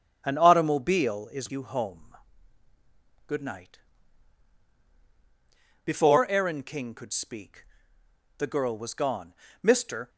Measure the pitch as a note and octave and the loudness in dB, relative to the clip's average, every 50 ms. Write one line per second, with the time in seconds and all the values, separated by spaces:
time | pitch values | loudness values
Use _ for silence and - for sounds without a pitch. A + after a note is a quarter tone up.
0 | _ _ _ _ - C#3+ C3+ D3+ E3 F3 E3+ E3+ D#3+ D3+ D3 C#3 B2 F3 F#3+ F#3 | _ _ _ _ -6 -6 0 6 8 8 8 8 4 2 0 -2 0 0 0 0
1 | C#3+ A#2 G#2 G#2 G#2 - - C#3 A#2+ - C3+ C#3 B2+ - C3+ C3 A2+ G2 - - | 0 0 -2 -6 -10 -10 -12 -12 -10 -8 -10 -12 -10 -8 -6 -6 -6 -6 -10 -16
2 | - - - - - - - - - - - _ _ - - _ _ _ _ - | -20 -20 -20 -20 -20 -20 -20 -20 -20 -20 -20 _ _ -20 -20 _ _ _ _ -20
3 | _ _ _ _ - - D3 D3 C#3+ C3 G2 F#2 F2+ - - _ _ _ _ _ | _ _ _ _ -10 -10 -8 -8 -8 -10 -12 -12 -18 -20 -20 _ _ _ _ _
4 | _ _ _ - - _ _ _ _ _ _ _ _ _ _ _ _ _ _ _ | _ _ _ -20 -20 _ _ _ _ _ _ _ _ _ _ _ _ _ _ _
5 | _ _ _ _ _ _ _ _ _ _ _ _ _ _ _ _ _ - D#3 - | _ _ _ _ _ _ _ _ _ _ _ _ _ _ _ _ _ -8 -2 4
6 | E3 D3 C#3+ D3+ B3+ F#3+ G3+ G3 F#3+ F3+ D#3+ C#3+ B2+ - - D3 B2+ A#2 A2 - | 6 6 6 6 4 2 0 -2 -2 -2 -6 -8 -12 -10 -10 -10 -10 -10 -12 -14
7 | B2 G#2+ - - - _ A#2+ G#2+ F#2 - - - - - - - _ _ _ _ | -14 -10 -10 -10 -10 _ -12 -14 -14 -18 -20 -20 -20 -20 -20 -20 _ _ _ _
8 | _ _ _ _ _ _ _ _ D3 B2+ D#3 D3 C3 B2 A2+ G#2 A#2 A#2 - - | _ _ _ _ _ _ _ _ -6 -4 -2 -2 -2 -2 -4 -6 -10 -12 -4 -2
9 | D3 C#3 A#2+ G2 F2 F2 _ _ - - - _ - G3+ B3 - - - B2 A2+ | -2 -2 -2 -4 -8 -14 _ _ -20 -20 -20 _ 2 4 4 4 0 -8 -10 -12
10 | B2 _ _ | -12 _ _